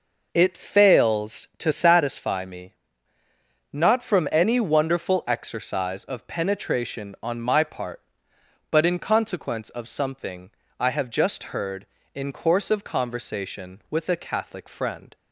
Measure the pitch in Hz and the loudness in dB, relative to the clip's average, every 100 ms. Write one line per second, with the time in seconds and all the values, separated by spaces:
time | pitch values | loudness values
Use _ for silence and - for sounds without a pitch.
0 | _ _ _ 175 185 - - 202 202 165 | _ _ _ 2 2 2 0 6 8 8
1 | 113 107 107 - - _ 160 - 170 175 | 6 2 -2 -6 -8 _ -2 4 6 6
2 | 143 - 110 95 92 90 92 _ _ _ | 2 -4 -4 -4 -4 -10 -14 _ _ _
3 | _ _ _ _ _ _ _ 143 170 247 | _ _ _ _ _ _ _ 0 2 2
4 | - 196 156 156 196 247 190 151 160 170 | 2 0 2 2 4 2 2 2 2 -2
5 | - 185 - 120 - 110 - 98 92 98 | 0 -2 0 -4 -4 -8 -4 -4 -2 -6
6 | - 120 - - 175 202 - 131 120 - | -8 -10 -8 -4 -2 -2 -2 -2 -2 -8
7 | 101 - 117 120 117 143 156 - 92 - | -10 -8 -8 -4 0 2 0 -6 -10 -10
8 | _ _ _ _ _ _ _ 151 165 175 | _ _ _ _ _ _ _ 2 2 -2
9 | - 220 220 - - 113 107 120 113 - | 2 0 2 -6 -4 -6 -6 -10 -8 -4
10 | 135 127 98 90 90 _ _ _ 127 135 | -4 -4 -8 -10 -14 _ _ _ -2 -2
11 | 123 147 185 - - 120 98 95 _ _ | -4 0 0 0 -6 -6 -4 -6 _ _
12 | _ 139 139 - 165 185 - 208 - 147 | _ -8 -8 -2 0 2 0 -4 -2 -2
13 | 123 117 - 104 98 - 92 95 _ 156 | -2 -4 -4 -4 -6 -8 -12 -16 _ -4
14 | 165 170 - 104 - 95 - - 123 85 | -2 -4 -2 -6 -6 -16 -16 -6 -6 -6
15 | 101 - _ | -16 -20 _